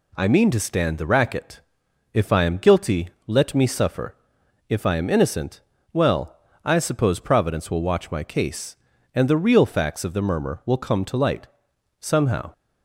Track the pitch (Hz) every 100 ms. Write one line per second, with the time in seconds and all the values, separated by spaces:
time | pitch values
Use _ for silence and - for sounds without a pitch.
0 | _ - 95 160 233 117 - 95 82 78
1 | 78 127 120 - - - _ _ _ _
2 | _ 117 - 101 85 87 202 190 - 90
3 | 87 _ - 113 147 135 127 - 95 -
4 | 57 _ _ _ _ _ _ 107 104 82
5 | 92 208 196 - 69 - _ _ _ 160
6 | 156 80 - _ _ _ - 165 - 131
7 | 107 87 - 127 82 80 - 85 87 87
8 | - 78 76 - 80 - - - _ _
9 | _ 123 131 156 208 240 135 - 76 -
10 | 95 98 98 82 67 71 - 127 - 104
11 | 95 127 135 64 - _ _ _ _ _
12 | - 156 143 82 - _ _ _